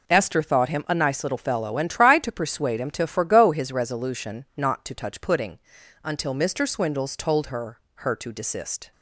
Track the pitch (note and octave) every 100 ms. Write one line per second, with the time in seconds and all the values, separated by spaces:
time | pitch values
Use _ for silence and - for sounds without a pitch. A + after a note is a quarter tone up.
0 | _ F#3+ G3 E3 D3+ C3 B2 C#3+ - E3+
1 | D3 C#3 C#3+ B2 - A#2+ A2 A#2 E3+ -
2 | A#3+ D#4 B3 - D#3 - C#3 A2+ C3+ -
3 | E3 - E3 A3+ G#3+ D3+ C3 C3 A#2+ A#2+
4 | B2+ B2 A2 A2 C3+ - C#3 B2 - C3
5 | G#2+ - - D#3+ G#2 E2 _ - - _
6 | D#3 D3+ C#3 C3 F3+ - C#4+ - E3+ C#3
7 | C3+ - - D3+ D3 B2+ A#2 A#2 _ -
8 | C3 A2+ A#2+ A2 G#2+ G2 C#2+ - - _